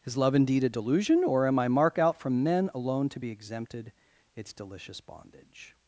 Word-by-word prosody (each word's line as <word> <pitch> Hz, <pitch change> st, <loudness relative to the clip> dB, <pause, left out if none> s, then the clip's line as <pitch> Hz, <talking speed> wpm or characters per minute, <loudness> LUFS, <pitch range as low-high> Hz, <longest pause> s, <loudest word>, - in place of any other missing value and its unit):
Is 130 Hz, -3 st, -9 dB
love 135 Hz, 0 st, +2 dB
indeed 135 Hz, -1 st, +2 dB
a 130 Hz, -, +2 dB
delusion, 155 Hz, -, +1 dB
or 130 Hz, -, +1 dB
am 130 Hz, -1 st, +1 dB
I 125 Hz, -, -1 dB
mark 150 Hz, +7 st, +2 dB
out 165 Hz, 0 st, +2 dB
from 130 Hz, -4 st, -2 dB
men 180 Hz, +5 st, 0 dB
alone 130 Hz, +2 st, -3 dB
to -, -, -14 dB
be 120 Hz, -2 st, -9 dB
exempted 115 Hz, +2 st, -13 dB, 0.4 s
its -, -, -15 dB
delicious 100 Hz, -2 st, -15 dB
bondage? -, -, -22 dB
130 Hz, 195 wpm, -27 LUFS, 120-145 Hz, 0.4 s, love